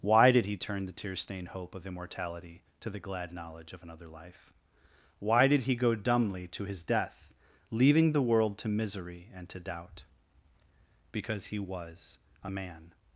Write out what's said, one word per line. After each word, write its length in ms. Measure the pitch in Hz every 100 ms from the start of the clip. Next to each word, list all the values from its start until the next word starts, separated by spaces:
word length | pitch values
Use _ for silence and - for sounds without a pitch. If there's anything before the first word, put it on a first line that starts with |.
Why 300 | 101 110 127
did 140 | 123
He 120 | 101 101
turn 300 | - 98 95
the 40 |
tear 240 | 87 101
stained 340 | 92 - 95 87
hope 260 | 95 90
of 100 | 95
immortality 760 | 92 90 87 - 87 85 85 85 _ _
to 100 | 110
the 100 | 98
glad 320 | 98 95 87
knowledge 400 | 87 82 82 80
of 120 | 87
another 240 | 85 80 82
life? 440 | 80 85 - - _ _ _ _ _ _ _
Why 280 | 104 117 135
did 140 | 143
he 140 | 120
go 180 | 120 123
dumbly 540 | 110 101 123 110 92 90
to 180 | -
His 160 | 98 92
death, 500 | - 113 98 - - _ _ _ _
leaving 420 | 113 135 151 160
the 100 | 147
world 340 | 123 113 110 101
to 80 | 110
misery 600 | 104 107 95 87 87 87
and 120 | 92 90
to 100 | 92
doubt? 440 | 90 87 87 - - _ _ _ _ _ _ _ _ _ _
Because 340 | 107 - 104
He 140 | - 104
was 580 | 95 92 85 82 - - _ _
a 80 | 95
man. 460 | 98 92 80 85 _ _